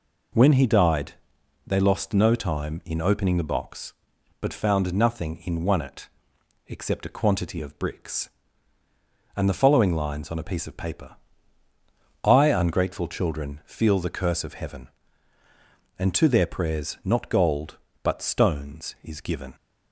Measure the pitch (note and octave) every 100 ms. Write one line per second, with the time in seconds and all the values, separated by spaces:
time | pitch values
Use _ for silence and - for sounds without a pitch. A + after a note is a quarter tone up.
0 | _ _ _ A2 C#3 C3+ B2+ G#2+ F2 D#2
1 | D2 - _ _ _ _ - F#2+ G2 F#2+
2 | - G2 A2 A#2 F#2+ D2+ D2+ E2 - D#2+
3 | F2 G#2 F#2+ F2 D2+ C2 - - - _
4 | _ _ _ _ G2+ - G#2+ G2 F2+ F#2
5 | A2+ - D#2+ D#2+ - E2+ F2+ F#2 C2+ -
6 | - _ _ _ _ _ _ B2 - G2
7 | - - A2 G2 F2 F2 D2 _ F2+ -
8 | - - - _ _ _ _ _ _ _
9 | _ _ _ - G2 F#2 C3+ C#3+ G2 E2
10 | D2+ D2 D2+ E2 D#2 E2+ - - E2 -
11 | C2+ - _ _ _ _ _ _ _ _
12 | _ _ G#2+ B2+ D3+ G2+ F2 F#2 F#2 -
13 | E2+ - F2 D#2 C#2+ C#2+ _ - A2 G2
14 | E2+ - F2+ E2+ D#2 - D2+ C2+ B1 _
15 | _ _ _ _ _ _ _ _ _ -
16 | F#2+ - D#3 A#2 E2+ - E2 D#2 D2+ -
17 | F#2+ A#2+ - G#2+ E2+ D2 D2+ - _ _
18 | E2+ - - - G#2+ D2 C#2+ D#2 - -
19 | - D2+ - D2+ C2+ - _ _ _